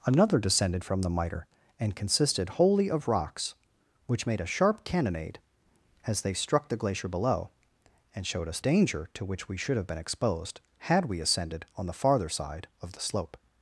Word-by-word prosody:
Another 185 - +6
descended 95 -1 +3
from 95 +1 -2
the 90 - -1
Mitre 85 -1 -3 0.3
and 105 -4 -2
consisted 100 - +2
wholly 195 - +5
of 160 -3 -2
rocks, 100 -10 -1 0.5
which 120 - -1
made 110 -5 -1
a 85 - -6
sharp 200 - +3
cannonade 95 - -2 0.7
as 105 -4 0
they 95 - -2
struck 145 +10 +1
the 120 - -1
glacier 100 -3 -3
below, 90 -1 -1 0.6
and 95 - -8
showed 90 -2 -3
us 80 +2 -4
danger 135 - +3
to - - -7
which 95 -1 -7
we 95 - -6
should 135 +9 -1
have 105 -6 -2
been 80 -2 -6
exposed 80 0 -3 0.2
had 175 +2 +3
we 90 -5 -5
ascended 80 +1 +1
on - - -6
the 85 - -5
farther 135 - +3
side 80 - -6
of - - -11
the - - -16
slope. - - -3
95 Hz, 185 wpm, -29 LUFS, 90-140 Hz, 0.7 s, Another